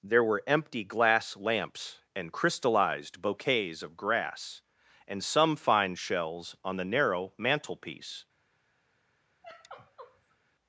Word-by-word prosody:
There 120 +4 +5
were 110 - +1
empty 150 -5 +1
glass 110 +2 +3
lamps 105 -3 -3 0.2
and 85 -4 -7
crystallized - - +1
bouquets 80 0 -1
of - - -14
grass - - -2 0.5
and 100 0 -7
some 155 +7 +4
fine 100 - +3
shells 85 0 -5
on 95 0 -5
the 90 - -4
narrow 95 0 +1
mantelpiece. 150 +4 -3
100 Hz, 100 wpm, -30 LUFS, 90-120 Hz, 0.5 s, There